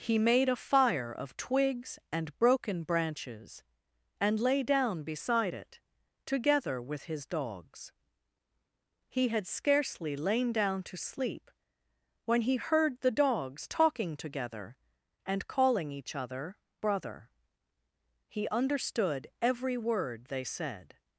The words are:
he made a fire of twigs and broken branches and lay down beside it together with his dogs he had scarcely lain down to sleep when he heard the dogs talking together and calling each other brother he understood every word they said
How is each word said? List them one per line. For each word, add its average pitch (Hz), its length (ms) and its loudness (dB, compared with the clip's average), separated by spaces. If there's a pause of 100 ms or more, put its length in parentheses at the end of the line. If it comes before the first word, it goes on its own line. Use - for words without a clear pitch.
he 226 160 2
made 240 320 4
a 254 60 2
fire 202 560 4
of - 260 -8
twigs 269 600 0 (120)
and 160 280 -4
broken 226 420 2
branches 156 800 -4 (580)
and 214 200 2
lay 262 240 2
down 233 400 2
beside 185 500 0
it - 300 -12 (440)
together 240 560 0
with 143 220 -6
his 151 220 -6
dogs 117 640 -6 (1160)
he 254 180 0
had 214 180 0
scarcely 269 680 0
lain 220 380 0
down 196 300 0
to - 120 -12
sleep - 560 -6 (720)
when 233 200 2
he 254 120 2
heard 311 460 2
the 254 100 4
dogs 190 560 0
talking 185 480 0
together 123 640 -6 (480)
and 196 220 -2
calling 226 440 2
each 143 240 -8
other 131 420 -6 (220)
brother 180 500 -2 (1000)
he 208 180 -4
understood 220 800 0 (140)
every 247 340 0
word 175 520 -2
they 131 180 -4
said 117 500 -8 (240)